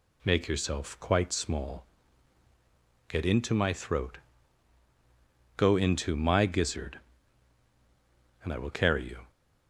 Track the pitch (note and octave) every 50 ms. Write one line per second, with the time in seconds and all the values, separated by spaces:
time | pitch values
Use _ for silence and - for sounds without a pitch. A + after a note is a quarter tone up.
0 | _ _ _ _ - G2 F2+ E2 - - D#2 C#2+ - - D2+ C#2 C#2 - - _
1 | - - F#2+ F2+ F#2 - - - - - E2 D2 C2+ C2 C2 A#1+ - _ _ _
2 | _ _ _ _ _ _ _ _ _ _ _ _ _ _ _ _ _ _ _ _
3 | _ _ - D#2+ D2+ F2+ G2 A#2+ A#2+ - A#2 G#2+ G2+ F#2+ F2 - - - E2+ C#2+
4 | C2 C2+ - - _ _ _ _ _ _ _ _ _ _ _ _ _ _ _ _
5 | _ _ _ _ _ _ _ _ _ _ _ - G#2 G2 G2+ F#2 G2 F#2 F2+ -
6 | - - D#2+ D2 D#2 E2 F2 G2 G#2+ F#2+ E2+ F#2 E2+ - - C2 - - - -
7 | _ _ _ _ _ _ _ _ _ _ _ _ _ _ _ _ _ _ _ _
8 | _ _ _ _ _ _ _ _ - F2+ D2+ B1+ C2+ D2 - - F2+ F2 D2+ C2+
9 | B1+ A#1+ A#1+ - - _ _ _ _ _ _ _ _